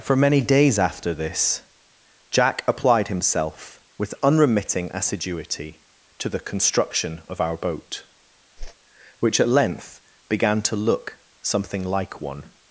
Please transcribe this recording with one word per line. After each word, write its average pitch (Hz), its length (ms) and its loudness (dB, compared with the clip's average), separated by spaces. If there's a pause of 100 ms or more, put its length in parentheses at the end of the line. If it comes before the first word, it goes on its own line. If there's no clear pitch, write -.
For - 140 2
many 139 260 4
days 135 380 4
after 87 340 0
this, - 480 -2 (680)
Jack 127 340 2
applied 117 440 2
himself - 760 -4 (160)
with 104 240 -4
unremitting 123 720 2
assiduity 85 880 -6 (340)
to - 100 -8
the - 120 -4
construction - 880 -2
of 90 120 -10
our 82 160 0
boat, 82 500 -6 (1160)
which 113 200 2
at 120 180 4
length - 420 -4 (300)
began 107 320 2
to - 140 -4
look 107 420 -2 (240)
something 98 420 -4
like 95 380 -4
one. 71 300 -10 (180)